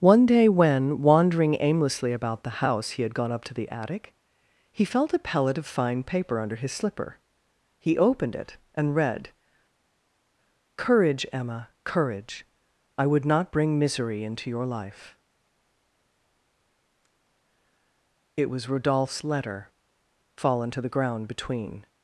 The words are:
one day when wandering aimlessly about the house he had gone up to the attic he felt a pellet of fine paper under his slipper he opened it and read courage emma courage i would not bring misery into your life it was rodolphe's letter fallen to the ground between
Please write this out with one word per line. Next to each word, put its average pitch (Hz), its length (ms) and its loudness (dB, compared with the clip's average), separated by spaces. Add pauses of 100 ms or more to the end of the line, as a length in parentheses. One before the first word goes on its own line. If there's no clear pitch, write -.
one 214 240 8
day 233 240 6
when 147 540 4
wandering 160 560 6
aimlessly 147 520 0
about 117 320 -4
the 120 140 -8
house 113 400 -2
he 123 60 -2
had 113 100 -4
gone 120 180 -2
up 117 120 -4
to - 100 -14
the 117 160 -6
attic 117 460 -10 (560)
he - 120 0
felt 269 300 0
a 349 60 0
pellet 135 400 -2
of 151 80 -10
fine 123 360 -2
paper 180 360 -2
under 110 160 -4
his 123 160 -8
slipper - 480 -6 (580)
he 160 220 0
opened 180 340 0
it - 240 -12 (160)
and 147 220 -2
read 143 340 -2 (1500)
courage 175 560 2
emma 117 380 -8 (120)
courage 120 600 -4 (520)
i 139 80 0
would 143 200 2
not 156 260 0
bring 151 280 0
misery 117 440 -2
into 113 260 -8
your 120 160 -6
life 110 520 -10 (3250)
it 147 120 0
was 123 220 -6
rodolphe's 135 540 -2
letter 120 480 -6 (680)
fallen 120 320 0
to 123 120 -8
the 120 140 -8
ground 117 320 -2
between 107 600 -8 (160)